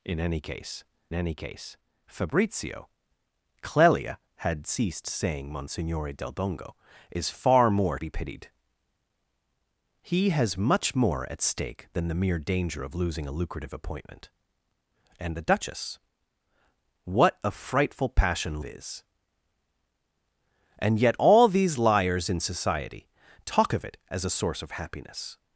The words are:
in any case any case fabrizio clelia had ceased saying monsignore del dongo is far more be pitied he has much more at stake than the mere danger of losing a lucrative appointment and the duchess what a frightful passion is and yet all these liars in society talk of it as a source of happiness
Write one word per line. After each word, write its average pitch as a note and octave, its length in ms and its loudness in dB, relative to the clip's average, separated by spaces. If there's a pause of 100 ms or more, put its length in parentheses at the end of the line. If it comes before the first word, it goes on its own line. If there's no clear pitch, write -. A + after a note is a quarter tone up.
in E2+ 140 -2
any E2+ 200 0
case - 440 -10 (300)
any E2+ 200 -2
case - 420 -12 (300)
fabrizio - 840 -4 (720)
clelia D3 560 4 (180)
had D#2+ 300 -2
ceased - 400 -4
saying D2 440 -4
monsignore D2+ 640 -4
del C2+ 200 -10
dongo F#2 400 -4 (380)
is E2+ 200 -4
far B2+ 400 6
more F#2+ 280 2
be D#2+ 100 -6
pitied - 400 -6 (1500)
he F#3 280 2
has B2+ 260 2
much B2+ 380 0
more F#2+ 360 0
at - 120 -6
stake - 500 -6
than E2+ 140 -2
the E2 80 -2
mere F2+ 240 2
danger E2+ 420 -2
of C2+ 140 -10
losing D#2+ 320 -2
a C#2 40 -6
lucrative D#2 420 -6
appointment - 580 -10 (880)
and E2+ 180 -4
the D#2+ 60 -8
duchess - 560 -2 (1040)
what G#2+ 400 4
a G2+ 80 0
frightful - 580 -2
passion E2+ 560 0
is - 400 -14 (1700)
and G#2+ 200 2
yet A#2 200 4
all G#3+ 280 10
these F#3 300 2
liars G2+ 540 4
in E2+ 100 0
society D#2+ 680 -4 (380)
talk - 300 2
of F2 100 -2
it - 140 -12 (100)
as F2+ 160 -4
a F2+ 60 -2
source E2+ 320 -2
of D#2 100 -12
happiness - 640 -12 (180)